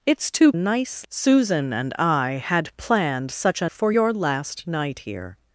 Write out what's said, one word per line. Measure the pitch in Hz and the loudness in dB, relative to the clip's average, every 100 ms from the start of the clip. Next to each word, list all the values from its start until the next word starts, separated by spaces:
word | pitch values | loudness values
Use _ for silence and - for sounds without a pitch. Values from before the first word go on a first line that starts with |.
It's | - 302 - | 0 0 -2
too | - 311 | 4 4
nice. | 170 190 233 262 - - | 4 0 -2 -4 -10 -14
Susan | - 269 269 214 160 139 | -2 4 4 4 0 0
and | 117 131 | -2 -4
I | - 170 151 127 | 0 2 2 0
had | 135 - 175 156 - | -4 -2 -2 -2 -12
planned | - 226 156 131 131 | 0 2 2 -2 -6
such | - 190 - | -2 -2 0
a | |
for | 170 - 214 | -4 -2 0
your | 226 220 | 2 2
last | 214 156 139 147 - - | 0 -2 -2 -6 -12 -6
night | 160 147 131 | -4 -4 -6
here." | - 98 92 92 _ | -10 -10 -10 -16 _